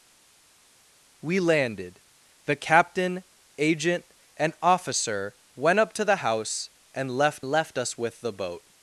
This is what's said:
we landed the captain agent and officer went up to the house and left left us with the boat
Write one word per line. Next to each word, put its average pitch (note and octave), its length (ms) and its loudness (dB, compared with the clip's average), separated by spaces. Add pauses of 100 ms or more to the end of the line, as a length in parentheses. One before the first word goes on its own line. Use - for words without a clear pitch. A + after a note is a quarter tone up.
(1200)
we F3+ 200 0
landed A#2+ 600 0 (440)
the D3 100 0
captain F3+ 720 2 (320)
agent D#3+ 480 0 (320)
and D#3+ 160 0 (100)
officer A#2+ 720 0 (200)
went E3 240 2
up A3 140 2
to G#3+ 120 -4
the G3 120 2
house A2+ 520 -4 (260)
and C3+ 160 -6
left C#3+ 340 0
left D3+ 320 -2
us B2 220 -4
with A#2 240 -6
the A#2 100 -4
boat F2+ 360 -8 (160)